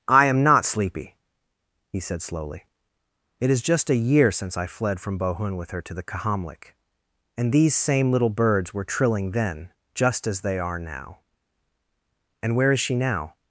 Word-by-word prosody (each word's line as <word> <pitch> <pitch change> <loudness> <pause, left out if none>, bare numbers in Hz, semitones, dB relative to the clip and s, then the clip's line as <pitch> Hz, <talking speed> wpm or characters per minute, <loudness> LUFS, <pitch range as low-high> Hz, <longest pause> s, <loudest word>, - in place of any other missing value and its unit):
"I 135 +2 +8
am 135 0 +3
not 150 0 +7
sleepy," 100 -5 -3 0.8
he 95 - -5
said 85 -2 -6
slowly. 80 -3 -9 0.7
"It 130 - 0
is 135 -3 +3
just 165 +4 +1
a 140 - +4
year 125 +1 +4
since 95 -2 -5
I 90 0 -3
fled 100 0 -4
from 100 0 -6
Bohun 95 +1 -4
with 85 0 -10
her 90 - -6
to 90 - -13
the 90 +1 -9
Kahamlik 95 -4 -6 0.6
and 120 0 -1
these 150 -1 +5
same 135 -3 +2
little 125 -2 +3
birds 105 -4 +1
were 100 -1 -6
trilling 100 -3 -1
then 90 -6 -4 0.2
just 125 -2 +1
as 100 -3 -3
they 95 -2 -3
are 85 0 -4
now; 85 -3 -12 1.2
and 115 +1 -1
where 135 +2 +4
is 135 - +2
she 125 - 0
now?" 115 -12 -2
105 Hz, 180 wpm, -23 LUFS, 90-130 Hz, 1.2 s, I